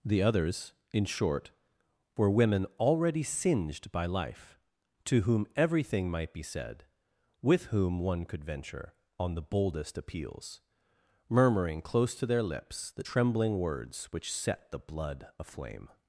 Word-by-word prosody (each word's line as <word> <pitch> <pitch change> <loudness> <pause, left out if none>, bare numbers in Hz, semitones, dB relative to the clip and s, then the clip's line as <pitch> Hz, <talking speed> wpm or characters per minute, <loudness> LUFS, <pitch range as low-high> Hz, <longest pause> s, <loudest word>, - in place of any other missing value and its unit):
The 105 -3 +3
others, 95 -6 +1 0.2
in 105 - +3
short, 95 - -1 0.6
were 100 -2 +4
women 100 -3 +5
already 160 +1 +4
singed 145 - 0
by 85 0 -2
life, 90 -1 -5 0.5
to 120 -3 +5
whom 115 -3 +3
everything 145 - +2
might 80 -2 -4
be - - -10
said, - - -8 0.6
with 170 +8 +5
whom 95 -5 +1
one 90 -1 -1
could 75 -3 -9
venture 75 -3 -9 0.3
on 90 -2 -2
the 85 - -5
boldest 95 -3 -2
appeals, - - -9 0.7
murmuring 100 -10 +4
close 120 +8 +1
to 130 - -3
their 120 -2 +2
lips 95 -7 -6
the - - -9
trembling 110 -5 +2
words 80 -5 -4
which - - -6
set - - -3
the - - -6
blood 75 -3 -8
aflame. - - -11
100 Hz, 140 wpm, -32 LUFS, 85-120 Hz, 0.7 s, women